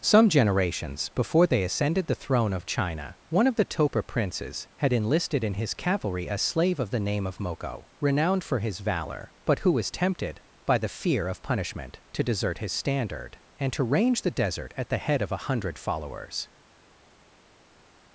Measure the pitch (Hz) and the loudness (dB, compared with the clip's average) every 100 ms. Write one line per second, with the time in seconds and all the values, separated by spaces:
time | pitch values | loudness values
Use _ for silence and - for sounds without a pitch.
0 | - 208 226 156 107 98 92 - 78 69 | 6 6 8 6 6 4 2 -2 -6 -6
1 | - - 120 160 175 120 90 - 147 170 | -6 -2 2 4 4 4 0 0 0 0
2 | 170 - - 131 107 92 - - 92 80 | 0 -4 0 2 2 -2 -4 -2 -2 -4
3 | 71 - - 165 254 240 - - 151 110 | -8 -14 -2 2 2 2 0 2 2 2
4 | - 123 98 - 65 - - - 143 120 | 0 -2 -2 -4 -8 -10 -14 -2 2 2
5 | 107 160 - 139 104 95 110 - 180 196 | 2 0 0 0 0 -2 -4 -2 -2 0
6 | 104 90 80 98 - 160 180 160 104 113 | -2 -4 -4 -2 -2 2 2 2 -2 0
7 | 101 104 95 - 95 82 69 60 - - | 0 0 -2 -4 -6 -4 -8 -8 -14 -2
8 | 143 139 165 190 - 117 107 95 104 87 | 0 2 2 0 0 -2 -2 -2 -2 0
9 | 87 50 - - - 147 190 139 - - | -2 -8 -12 -6 0 2 4 2 -2 -2
10 | 185 180 87 - - - - 120 104 - | -2 0 -6 -6 -18 -8 0 2 0 -2
11 | 180 123 87 92 - 117 87 - 65 - | 0 0 0 -4 -2 -2 -2 -8 -12 -16
12 | - - 123 104 104 87 104 - - 139 | -10 -4 -2 0 -2 -2 -4 -4 -2 -2
13 | 107 73 60 - - - 135 - 120 147 | -2 -6 -10 -16 -20 -6 -4 0 2 2
14 | 247 240 180 127 101 87 67 - 127 117 | 2 2 -2 0 0 -2 -8 -8 -4 -2
15 | - 147 98 95 - 127 95 76 - 78 | 0 0 0 -4 -2 -2 -2 -4 -4 -4
16 | 73 53 53 - - - _ - - - | -4 -10 -8 -10 -10 -16 _ -20 -20 -20
17 | - - - - - - - - - - | -20 -20 -20 -20 -20 -20 -20 -20 -20 -20
18 | - | -20